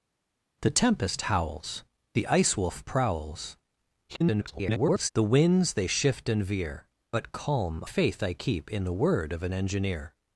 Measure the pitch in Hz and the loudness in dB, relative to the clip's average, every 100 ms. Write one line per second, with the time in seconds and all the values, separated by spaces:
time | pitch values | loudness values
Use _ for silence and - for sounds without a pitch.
0 | _ _ _ _ _ _ - - 247 208 | _ _ _ _ _ _ 0 4 4 4
1 | 92 - - 95 78 76 - - - _ | 0 -4 0 0 0 -6 -10 -12 -14 _
2 | _ 117 - 160 - - 90 - - 131 | _ -4 2 2 2 0 -2 -4 -4 -2
3 | 123 82 76 82 - - _ _ _ _ | 0 -2 -6 -12 -12 -16 _ _ _ _
4 | _ - 170 107 - - 101 107 101 104 | _ -2 2 2 -2 -4 -2 2 2 2
5 | - 107 107 131 170 185 175 - 90 - | 0 0 4 6 6 4 2 0 -2 2
6 | 139 - - 107 95 101 80 73 _ _ | 0 0 -2 -2 0 -2 -4 -8 _ _
7 | _ 113 - - - 143 87 80 - - | _ -6 -6 -8 -2 0 0 -4 -4 0
8 | 143 - 95 87 - 90 - 104 90 87 | 0 0 -4 -2 -2 -2 -2 -4 -2 0
9 | 156 139 78 82 90 92 95 98 98 82 | 2 0 -2 -4 -4 -2 -2 -2 -2 -4
10 | 73 _ _ | -8 _ _